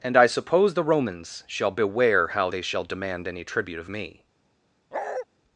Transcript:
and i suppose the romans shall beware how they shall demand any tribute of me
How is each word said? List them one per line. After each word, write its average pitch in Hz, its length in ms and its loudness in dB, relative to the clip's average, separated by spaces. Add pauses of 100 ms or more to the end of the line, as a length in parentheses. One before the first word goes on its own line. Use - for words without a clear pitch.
and 127 140 2
i 123 80 10
suppose 170 480 2
the 170 100 0
romans 123 600 -2
shall - 240 -2
beware 101 580 2
how 98 220 -2
they 92 140 -4
shall 90 240 -4
demand 92 420 -6
any 87 160 -8
tribute 87 380 -6
of 85 100 -14
me 98 320 -10 (1300)